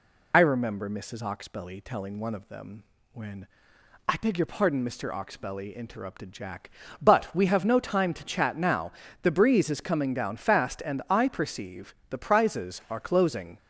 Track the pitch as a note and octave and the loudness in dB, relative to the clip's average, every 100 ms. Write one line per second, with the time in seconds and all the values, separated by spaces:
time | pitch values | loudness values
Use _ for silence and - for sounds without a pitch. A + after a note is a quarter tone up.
0 | _ _ _ E3+ E3 B2+ A#2+ G2+ G2+ G#2 | _ _ _ 6 6 4 0 -2 -4 -6
1 | - A2+ A2 G2 - G#2 F2+ F#2+ - A#2 | -6 -6 -6 -6 -10 -10 -8 -10 -8 -6
2 | G2 G#2 A2 G#2 - G#2 G#2 G#2 _ _ | -6 -6 -6 -6 -10 -14 -14 -16 _ _
3 | _ B2 G#2+ G2 F#2 _ _ _ _ - | _ -12 -10 -12 -14 _ _ _ _ -6
4 | - E3 A3 F3+ D#3+ - G3 C3+ A#2+ - | -4 -2 -2 0 -2 2 2 2 -2 -4
5 | C3 E2 F#2+ - G2+ G2 G2+ G2 A2+ A2+ | -6 -6 -8 -8 -8 -6 -8 -10 -12 -10
6 | G2 - F#2+ - G2 F2 - - - - | -12 -10 -14 -10 -10 -10 -14 -20 -20 2
7 | F3+ E3+ - E3+ F#3+ G3 F#3+ B3+ - G3 | 6 6 4 0 4 4 4 2 2 0
8 | F#3 - - - C3+ C3+ F3+ A2 E2+ - | 0 -4 -8 -2 0 2 0 0 -4 -12
9 | - - F3+ E3 B3 A#3 D#3 D3 - D#3+ | -20 -2 0 4 6 6 4 -2 -2 0
10 | C3+ B2+ G#2 A2+ - G3 B2+ - D#3 C#3 | 0 -2 -2 -2 2 4 2 -6 -6 -6
11 | - G3 B3+ - D3+ - F#2+ F#2 F#2+ _ | 0 2 2 0 -4 -4 -10 -12 -16 _
12 | _ B2+ - G#3 A3+ A#2+ F#2 - - A2+ | _ -12 2 4 4 -2 -8 -10 -10 -10
13 | - F3+ F3 A2 F2 - | 0 4 4 0 -10 -16